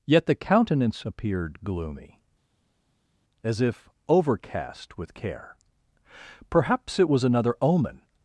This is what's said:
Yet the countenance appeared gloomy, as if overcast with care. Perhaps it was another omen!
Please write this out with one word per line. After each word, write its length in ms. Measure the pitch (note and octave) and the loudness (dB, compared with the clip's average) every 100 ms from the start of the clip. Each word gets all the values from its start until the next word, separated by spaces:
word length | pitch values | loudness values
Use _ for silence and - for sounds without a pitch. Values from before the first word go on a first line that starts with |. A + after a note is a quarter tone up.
Yet 200 | - D#3+ | 4 2
the 100 | - | 2
countenance 680 | C#3+ - G#3 A3+ D3 A#2+ - | -4 2 2 2 2 0 -2
appeared 540 | A2+ - A2 F#2 E2 D#2 | -12 -8 -4 -4 -4 -8
gloomy, 560 | G2 F2+ E2 C#2+ - _ _ _ _ _ _ _ _ _ _ _ _ _ | -6 -6 -6 -10 -16 _ _ _ _ _ _ _ _ _ _ _ _ _
as 180 | A2+ A2 | -6 0
if 280 | B2 A2 _ _ - | 0 -2 _ _ 2
overcast 920 | F3 D3 G#2+ - F#2 C#2 - - - | 2 4 -2 -4 -8 -8 -14 -18 -14
with 180 | E2 | -14
care. 420 | - G2+ B1+ - - _ _ _ _ _ - - - - | -8 -8 -8 -16 -20 _ _ _ _ _ -20 -20 -20 0
Perhaps 480 | E3+ D#3+ B3 - - | 0 2 -2 -2 0
it 120 | E3+ | 2
was 160 | C#3 | 4
another 320 | B2+ B2 A#2 - | 4 2 2 0
omen! 420 | C#3 F3 A2 - _ _ | 0 2 0 -6 _ _